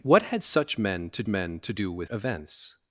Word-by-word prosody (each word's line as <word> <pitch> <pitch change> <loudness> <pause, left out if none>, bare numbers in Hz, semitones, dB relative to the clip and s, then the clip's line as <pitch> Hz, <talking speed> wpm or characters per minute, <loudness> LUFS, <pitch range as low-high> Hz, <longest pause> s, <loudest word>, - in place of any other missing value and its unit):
What 160 +10 +9
had 230 -5 0
such 155 -5 +3
men 95 -5 -1
to - - -4
men 90 -6 -1
to - - -5
do 100 -3 -2
with 85 +2 -7
events? 110 -9 -3
100 Hz, 205 wpm, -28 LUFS, 85-130 Hz, -, What